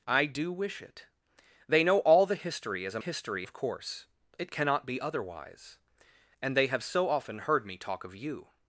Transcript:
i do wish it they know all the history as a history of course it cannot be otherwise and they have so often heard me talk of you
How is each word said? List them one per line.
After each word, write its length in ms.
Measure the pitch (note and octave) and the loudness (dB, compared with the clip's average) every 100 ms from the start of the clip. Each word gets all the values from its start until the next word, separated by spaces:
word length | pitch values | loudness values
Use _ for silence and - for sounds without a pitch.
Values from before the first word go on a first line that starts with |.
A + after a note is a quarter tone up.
| - | 2
i 180 | C3 | 2
do 260 | D3+ C3 E3+ | 2 -2 -4
wish 300 | F3+ G3+ - | -4 -6 -8
it 260 | - - - _ _ _ _ _ - | -16 -20 -20 _ _ _ _ _ 2
they 160 | D#3 | 4
know 160 | E3+ G3 | 6 6
all 260 | - E3 | 8 8
the 100 | F#3+ | 8
history 500 | G3+ F3 - A2+ F#2 | 2 -4 -6 -4 -4
as 100 | F#2+ | -4
a 40 | G#2+ | -6
history 500 | F3 D#3 - G2 | -6 -8 -4 -6
of 120 | F2+ | -6
course 540 | - B2+ F#2 - - - _ _ - | -6 -4 -4 -10 -12 -16 _ _ -12
it 120 | F3 | -8
cannot 340 | - D3 C#3 | -2 0 0
be 160 | B2+ B2+ | -2 -6
otherwise 800 | D3 D3 F#2+ E2 C#2+ F2 - - _ _ _ _ _ _ | -6 -6 -8 -12 -16 -18 -20 -20 _ _ _ _ _ _
and 140 | C3+ | -2
they 120 | C3+ C3+ | 2 2
have 160 | B2+ | 0
so 260 | - F#3 F#3 | -2 -2 0
often 300 | C#3+ - A2 | -2 -4 -8
heard 260 | - D3+ | 0 0
me 120 | G2+ F#2 | -2 -12
talk 280 | - F#2 | -8 -8
of 100 | F#2 | -8
you 320 | G2 C#3+ A2 - _ | -12 -10 -10 -14 _